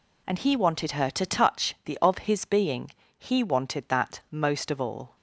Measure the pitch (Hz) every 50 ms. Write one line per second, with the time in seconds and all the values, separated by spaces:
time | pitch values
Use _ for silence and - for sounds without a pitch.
0 | _ _ _ _ _ - 185 180 - 277 277 247 196 170 160 - 165 147 - 147
1 | 139 131 - - 190 - - - 240 - - - - - - _ _ - 147 -
2 | - 180 185 - - - 214 190 - _ 202 208 202 160 127 123 127 - - _
3 | _ _ _ _ - - 254 262 240 185 139 127 131 - - 151 - _ 131 127
4 | - - - - _ _ - 151 151 147 147 147 - - 147 135 131 113 107 110
5 | 123 120 _ _